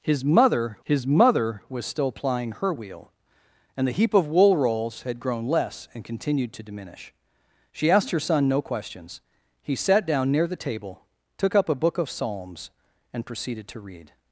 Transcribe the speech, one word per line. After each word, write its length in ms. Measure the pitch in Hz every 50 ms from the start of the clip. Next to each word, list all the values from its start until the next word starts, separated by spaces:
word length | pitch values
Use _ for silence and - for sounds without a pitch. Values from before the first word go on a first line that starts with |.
His 240 | _ - 151 135 123
mother 520 | 143 156 214 262 240 160 120 117 117 107 - _
his 240 | - 151 139 120
mother 540 | 131 143 170 233 254 208 139 113 113 107 104 _
was 180 | _ 131 123 113
still 260 | - - - 143 131
plying 400 | 123 - - 135 127 123 120 117 107
her 200 | - 196 196
wheel, 420 | 165 117 110 98 90 82 - _ _ _ _ _ _ _ _ _ _ _ _ _ _
and 100 | - 131
the 60 | 131 -
heap 200 | - 220 214 -
of 140 | 196 165
wool 300 | 147 156 175 196 202 190
rolls 460 | 156 135 117 113 110 113 117 - - -
had 160 | 127 120 120
grown 280 | 120 131 120 113 113
less 400 | 123 156 160 127 101 - - - _ _
and 80 | 120 104
continued 480 | - 117 107 - 151 147 139 123 110 -
to 100 | - 104
diminish. 500 | 107 104 101 98 90 - - - - _ _ _ _ _ _ _ _ _ _ _ _
She 180 | _ - 156 156
asked 220 | 180 202 - -
her 80 | - 156
son 300 | - - 165 147 139 135
no 120 | 131 143
questions. 600 | - - 127 110 98 - - 92 85 85 - - _ _ _ _ _ _ _ _ _
He 140 | - 139
sat 280 | - - - 190 214 185
down 260 | 160 151 135 131 135
near 160 | 139 151 170
the 100 | 170 175
table, 460 | - - 147 113 107 101 98 92 _ _ _ _ _ _ _ _
took 180 | - - 196 -
up 140 | 208 185 -
a 60 | 147
book 220 | 131 160 170 -
of 140 | - 160 -
psalms 580 | - - 135 113 104 98 92 92 90 - - - _ _ _ _ _ _ _ _ -
and 120 | 120 113
proceeded 420 | - 117 - - 131 120 107 101 -
to 100 | - 117
read. 340 | 101 98 92 85 82 76 _ _ _ _